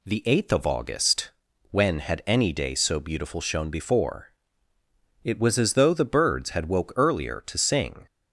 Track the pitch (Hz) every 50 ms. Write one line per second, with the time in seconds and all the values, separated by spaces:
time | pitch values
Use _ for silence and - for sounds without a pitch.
0 | _ 92 107 110 - 117 131 190 214 - 110 80 - 76 67 60 58 62 - -
1 | - - - - - - _ _ _ _ _ _ _ _ - 98 104 98 82 76
2 | - - 85 82 - - 107 127 120 90 73 73 69 65 65 - - - 82 76
3 | 71 76 78 78 85 - - 85 - - - 80 78 80 78 80 - - 127 117
4 | 82 64 - - - - _ _ _ _ _ _ _ _ _ _ _ _ _ _
5 | _ _ _ _ _ - 110 107 113 117 110 123 117 104 - 131 135 160 175 160
6 | 147 117 - 143 165 117 69 65 65 - - 85 80 80 95 92 85 - - -
7 | 135 165 143 - 69 58 58 - _ - - - - - 139 143 90 - - -
8 | - _ _ _ _ _